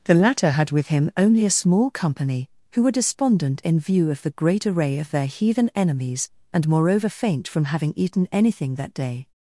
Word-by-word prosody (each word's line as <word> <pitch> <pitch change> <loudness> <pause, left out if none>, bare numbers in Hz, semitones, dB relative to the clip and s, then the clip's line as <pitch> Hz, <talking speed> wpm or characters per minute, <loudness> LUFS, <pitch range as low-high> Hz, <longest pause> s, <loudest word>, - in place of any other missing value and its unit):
The 180 - +5
latter 185 - +4
had 155 +1 +1
with 150 +1 0
him 150 +1 +1
only 215 +3 +5
a 200 - +1
small 190 +9 +3
company, 135 - -4 0.2
who 235 - +2
were 265 - +4
despondent 215 - +1
in 165 -1 +1
view 165 0 +1
of 140 - -6
the 155 - -3
great 170 +9 -1
array 155 -8 0
of 150 -1 -7
their 140 -2 -1
heathen 230 - 0
enemies, 135 -9 -2 0.2
and 165 -3 0
moreover 180 +7 +2
faint 190 - -3
from 155 -3 -2
having 155 0 -2
eaten 185 0 -1
anything 200 - +1
that 135 +1 -9
day. 130 -2 -7
165 Hz, 195 wpm, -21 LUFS, 145-200 Hz, 0.2 s, The